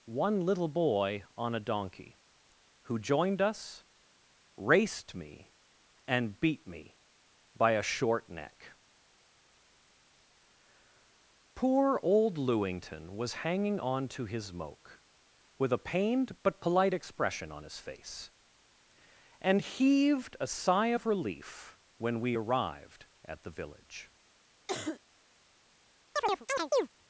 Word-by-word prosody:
One 195 Hz, -, 0 dB
little 180 Hz, -1 st, +1 dB
boy 105 Hz, -11 st, +1 dB
on 120 Hz, 0 st, -3 dB
a 115 Hz, -, -1 dB
donkey, 105 Hz, -2 st, -6 dB, 0.7 s
who 115 Hz, -, -3 dB
joined 160 Hz, -, +1 dB
us, 205 Hz, +1 st, -1 dB, 0.7 s
raced 205 Hz, -2 st, +3 dB
me 75 Hz, -5 st, -15 dB, 0.5 s
and 120 Hz, -5 st, 0 dB
beat 155 Hz, -9 st, 0 dB
me 85 Hz, -2 st, -16 dB, 0.6 s
by 115 Hz, 0 st, +5 dB
a 105 Hz, -2 st, +1 dB
short 115 Hz, +1 st, 0 dB
neck. -, -, -14 dB, 2.9 s
Poor 270 Hz, +2 st, +4 dB
old 210 Hz, 0 st, +4 dB
Lewington 95 Hz, -, -2 dB
was 120 Hz, +2 st, -4 dB
hanging 195 Hz, +4 st, 0 dB
on 130 Hz, 0 st, -1 dB
to 125 Hz, -, -7 dB
his 110 Hz, -3 st, -7 dB
moke 80 Hz, -4 st, -13 dB, 0.6 s
with 135 Hz, -1 st, +1 dB
a 125 Hz, -, +4 dB
pained 225 Hz, +9 st, 0 dB
but 195 Hz, -, +1 dB
polite 185 Hz, +2 st, +4 dB
expression 180 Hz, -, -3 dB
on -, -, -13 dB
his -, -, -11 dB
face, -, -, -12 dB, 1.1 s
and 190 Hz, +1 st, +4 dB
heaved 275 Hz, +3 st, +3 dB
a -, -, -2 dB
sigh 205 Hz, +6 st, +2 dB
of 235 Hz, -1 st, -1 dB
relief 205 Hz, -6 st, -4 dB, 0.2 s
when 115 Hz, 0 st, -2 dB
we 120 Hz, 0 st, 0 dB
arrived 120 Hz, +3 st, -3 dB, 0.2 s
at -, -, -13 dB
the -, -, -12 dB
village. -, -, -13 dB
145 Hz, 105 wpm, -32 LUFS, -, 2.9 s, by